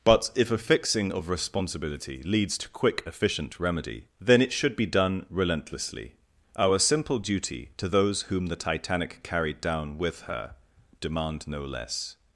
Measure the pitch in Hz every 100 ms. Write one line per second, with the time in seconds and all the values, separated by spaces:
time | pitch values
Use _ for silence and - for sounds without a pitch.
0 | - 110 - - 113 110 - 160 - 113
1 | 95 92 85 87 - 98 90 82 76 71
2 | - 65 78 107 98 - - - 123 -
3 | - - 104 - 73 - 87 82 64 55
4 | - _ 95 123 127 - 143 113 101 95
5 | 95 95 - 85 90 80 - 67 - 58
6 | 57 _ _ _ _ - 98 95 - 156
7 | 151 127 98 98 - 64 60 - 95 98
8 | 101 98 - 95 90 82 - 80 - 90
9 | 82 - - 85 80 73 85 80 73 76
10 | 85 - - 58 53 - _ _ _ _
11 | 78 80 80 76 - 73 69 62 58 -
12 | - - _